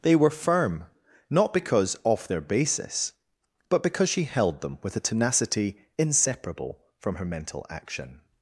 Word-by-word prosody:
They 165 0 +6
were 155 -1 +6
firm, 155 - 0 0.4
not 195 +9 +3
because 170 - +2
off 110 -1 +1
their - - -3
basis, 145 - 0 0.6
but - - +3
because 180 +1 +2
she 180 - +1
held 85 - 0
them 70 -1 -7
with - - -7
a - - -3
tenacity 110 -3 +1
inseparable 145 -4 +1 0.2
from - - -4
her 95 - -7
mental 80 -3 -8
action. 65 +4 -10
125 Hz, 150 wpm, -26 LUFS, -, 0.6 s, They